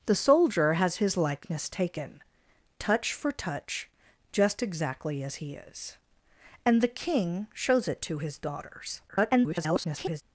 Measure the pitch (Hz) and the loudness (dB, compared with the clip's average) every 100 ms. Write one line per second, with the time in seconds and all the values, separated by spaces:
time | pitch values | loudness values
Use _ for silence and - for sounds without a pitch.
0 | - 202 - 311 339 180 151 165 180 - | 0 2 6 6 6 4 2 4 0 2
1 | 202 185 151 147 - 156 - - 180 160 | 0 0 0 -2 -8 -8 -8 -4 -4 -4
2 | 143 147 _ _ _ _ _ _ - 226 | -12 -14 _ _ _ _ _ _ 0 0
3 | - - 294 - - 143 - - - _ | 0 -4 -4 -4 -6 -8 -8 -10 -10 _
4 | _ _ _ - 202 - 220 160 151 131 | _ _ _ 2 2 2 -6 -4 -6 -4
5 | 156 143 139 - 147 143 - - - - | -6 -6 -8 -8 -10 -12 -16 -16 -16 -16
6 | _ _ _ _ - - - 233 240 - | _ _ _ _ -20 -2 4 4 4 0
7 | - 294 175 180 214 - - 254 - - | -2 0 0 -4 -6 -6 2 2 2 -6
8 | - 151 147 - 151 143 - - - - | -6 -4 -6 -6 -8 -8 -12 -16 -14 -14
9 | _ - 214 254 247 165 156 - 165 143 | _ 0 4 4 4 0 0 0 0 -4
10 | 170 156 _ | -4 -6 _